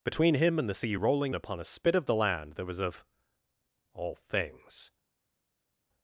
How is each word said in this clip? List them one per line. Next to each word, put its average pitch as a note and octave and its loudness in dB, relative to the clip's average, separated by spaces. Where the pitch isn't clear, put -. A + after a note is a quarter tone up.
Between D#3+ 4
him E3 4
and B2+ 0
the G2 -2
sea G#2+ -2
rolling C3 2
upon F2 -6
a D#2+ -8
spit - 0
of D#3 2
the A#2 2
land E2+ 0
there F#2 -6
was F2+ -6
of F2+ -4
all E2+ -6
things! - -6